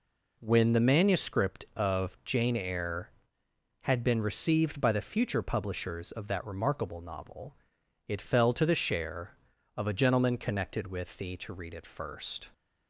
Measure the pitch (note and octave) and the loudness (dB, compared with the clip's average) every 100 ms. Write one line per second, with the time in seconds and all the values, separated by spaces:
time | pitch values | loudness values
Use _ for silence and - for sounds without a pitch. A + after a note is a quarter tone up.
0 | _ _ _ _ A2 A#2 A2+ A#2 A#2+ D3 | _ _ _ _ 4 6 6 6 6 6
1 | G3+ F#3 - - F#2+ - - - G2+ F#2+ | 6 4 2 2 0 -2 -14 -2 0 0
2 | F#2 - - A#2+ A#2+ A#2 F#2 F2+ F2 E2+ | -2 -6 -2 0 2 0 -2 -4 -2 -6
3 | - _ _ _ _ _ _ _ - B2+ | -8 _ _ _ _ _ _ _ -2 0
4 | A#2+ A#2 G#2 - - D#3+ D#3+ C#3 B2+ G#2 | 2 2 0 0 2 2 2 0 0 0
5 | - G#3+ A#3+ A#2+ - A2+ G2+ F#2+ F#2 E2+ | -2 -2 0 -2 0 -2 -2 -6 -6 -8
6 | E2+ - G#2 F#2+ - G2 A#2 C#3+ F2+ E2+ | -8 -10 -4 -4 -4 -2 -2 -2 -4 -6
7 | E2+ D#2+ D#2+ D#2 A#2 _ _ _ _ _ | -10 -12 -12 -14 -14 _ _ _ _ _
8 | - G#2 - B2+ A#2 B2 D#3+ E3+ - F2 | -8 -8 0 4 4 4 2 2 0 -2
9 | D#2+ E2+ F2 _ _ _ _ - G#2 G2+ | -4 -8 -12 _ _ _ _ -4 -2 2
10 | C3 B2+ B2+ A#2+ - G2+ F#2 A2 F#2+ F#2 | 4 4 2 0 -2 -2 -2 -6 -6 -6
11 | F2+ - F#2 F2+ - F#2 E2+ E2 - - | -8 -8 -8 -8 -10 -10 -10 -12 -14 -12
12 | D#2 B1+ - - - _ _ _ | -10 -10 -10 -10 -14 _ _ _